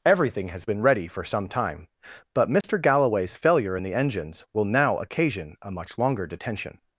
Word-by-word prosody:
Everything 125 Hz, -, +3 dB
has 90 Hz, -1 st, -10 dB
been 105 Hz, 0 st, -3 dB
ready 130 Hz, -9 st, +4 dB
for 85 Hz, -, -8 dB
some 105 Hz, -3 st, -3 dB
time; -, -, -4 dB, 0.5 s
but -, -, +3 dB
Mister 205 Hz, +1 st, +1 dB
Galloway's 135 Hz, -10 st, +3 dB
failure 105 Hz, -, +3 dB
in 95 Hz, -, -5 dB
the 95 Hz, -, -6 dB
engines 120 Hz, -, -3 dB
will 105 Hz, -1 st, +1 dB
now 135 Hz, +6 st, +3 dB
occasion 150 Hz, -, -2 dB
a 100 Hz, -, -12 dB
much 90 Hz, +3 st, -10 dB
longer 125 Hz, -6 st, 0 dB
detention. -, -, -8 dB
105 Hz, 180 wpm, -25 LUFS, 95-140 Hz, 0.5 s, ready